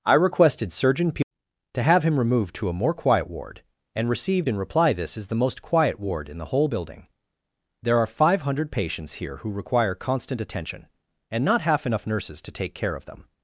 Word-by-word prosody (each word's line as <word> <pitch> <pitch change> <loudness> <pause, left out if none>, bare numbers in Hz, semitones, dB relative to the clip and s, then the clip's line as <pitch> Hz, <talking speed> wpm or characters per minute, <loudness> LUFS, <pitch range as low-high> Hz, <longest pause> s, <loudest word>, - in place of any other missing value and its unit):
I - - +6
requested 160 - +4
Surgeon 135 - +3
P - - -5 0.5
to 120 - -1
have 170 +6 +6
him 155 -2 +2
removed 115 -7 +1
to 100 - -3
a - - -3
more 85 - 0
quiet - - +2
ward, - - -11 0.3
and 115 +2 -1
received 175 +5 +2
in 115 - +1
reply 150 - +2
'This 90 +3 -3
is 105 -3 -7
the 115 +2 -2
most 130 - -1
quiet 160 -9 +2
ward 80 -7 -5
in 75 - -12
the 80 +9 -10
whole 150 +3 +4
building.' 85 - -5 0.7
There 120 0 +2
are 115 -1 +3
five 155 - +3
hundred 145 +2 -2
patients 80 -4 -4
here - - -8
who 110 - -7
require 100 0 0
constant 130 0 -3
attention, 95 -6 -7 0.4
and 115 +3 -1
not 230 +3 +3
half 155 -5 +1
enough 110 -3 -2
nurses 110 -3 -3
to - - -10
take - - -6
care - - -3
of - - -13
them. - - -17
120 Hz, 210 wpm, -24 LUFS, 100-155 Hz, 0.7 s, I